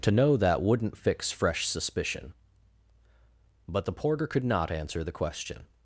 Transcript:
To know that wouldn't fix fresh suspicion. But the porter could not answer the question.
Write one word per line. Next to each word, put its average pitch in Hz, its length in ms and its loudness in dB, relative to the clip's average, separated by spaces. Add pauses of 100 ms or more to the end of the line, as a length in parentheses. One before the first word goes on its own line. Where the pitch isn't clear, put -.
To 110 100 2
know 135 260 6
that 87 240 4
wouldn't 110 360 2
fix - 340 -2
fresh - 360 0
suspicion. - 680 -6 (1300)
But 92 180 -2
the 95 80 -2
porter 151 340 0
could 131 160 0
not 98 280 2
answer 80 320 -4
the 78 80 -4
question. - 560 -6 (180)